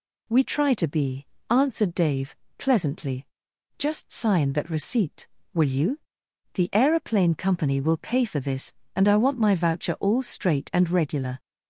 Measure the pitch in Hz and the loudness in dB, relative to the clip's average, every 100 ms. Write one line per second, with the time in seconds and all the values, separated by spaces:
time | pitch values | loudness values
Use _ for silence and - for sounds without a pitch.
0 | _ _ _ 233 - - 285 254 151 156 | _ _ _ 0 0 -2 0 0 0 0
1 | 135 131 - - _ 247 277 - 196 - | -2 -4 -12 -20 _ 0 0 0 -2 0
2 | 156 135 139 - - - - 247 147 - | 0 0 -6 -12 -20 -6 0 2 0 -4
3 | 139 131 - _ _ _ _ _ 294 311 | -6 -6 -10 _ _ _ _ _ -4 -4
4 | - - 226 185 139 143 - 160 - 247 | -6 -2 2 2 2 -2 -2 -4 0 0
5 | 170 - - - _ 170 147 131 165 294 | -2 -6 -20 -20 _ 0 0 2 -2 -2
6 | _ _ _ _ _ - 175 214 277 330 | _ _ _ _ _ -4 0 2 2 0
7 | - 220 175 160 185 180 143 135 143 160 | 0 2 2 2 -2 0 0 0 0 -2
8 | - 254 233 143 131 135 - - - - | -2 -2 0 -2 -4 -4 -6 -10 -10 0
9 | 196 208 254 - 214 185 165 165 - - | 2 4 2 2 0 2 0 0 -4 -2
10 | 196 240 254 - 185 143 - 180 170 180 | 0 0 -2 -2 0 0 -2 0 2 2
11 | 151 147 131 127 _ _ | 0 -2 -4 -8 _ _